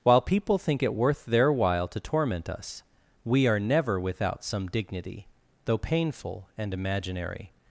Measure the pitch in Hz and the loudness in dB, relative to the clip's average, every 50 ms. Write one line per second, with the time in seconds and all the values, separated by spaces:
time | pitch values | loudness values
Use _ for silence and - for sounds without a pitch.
0 | _ 123 123 127 - - 190 202 - - 208 180 - - 147 127 135 107 92 104 | _ 8 6 6 6 2 -2 0 0 0 -2 0 0 0 0 2 0 -2 0 2
1 | 120 139 147 - - 120 113 117 127 151 147 127 107 92 87 87 90 87 - 107 | 2 0 0 -2 -2 2 4 4 4 4 4 4 2 2 2 2 -2 -2 -6 -8
2 | - - - 156 156 127 95 87 80 - 82 - - - - - _ _ _ _ | -6 -2 -2 0 0 0 -2 -2 -4 -6 -8 -8 -10 -14 -16 -16 _ _ _ _
3 | _ _ _ _ _ 117 123 135 135 120 107 104 101 110 135 160 151 120 101 92 | _ _ _ _ _ 2 2 4 4 4 2 2 2 2 2 2 2 0 -2 0
4 | 90 92 90 - 104 90 92 - - - - 101 95 90 - 113 101 - 95 90 | 0 -2 -2 -2 -2 -2 -2 -4 -8 -6 -4 -4 -4 -2 -4 -4 -4 -4 -8 -8
5 | 87 92 - - - - - _ _ _ _ _ _ - 113 110 - - 160 165 | -8 -8 -12 -12 -16 -20 -20 _ _ _ _ _ _ -2 -2 -2 0 -2 0 0
6 | 165 156 135 - - 95 90 98 95 _ _ - 107 101 95 92 95 95 95 98 | 0 -2 -4 -6 -10 -10 -10 -10 -14 _ _ -8 -6 -6 -4 -4 -2 -2 -2 -2
7 | 92 92 92 90 87 87 92 - 101 - _ _ _ _ | -4 -4 -6 -6 -6 -6 -8 -10 -12 -16 _ _ _ _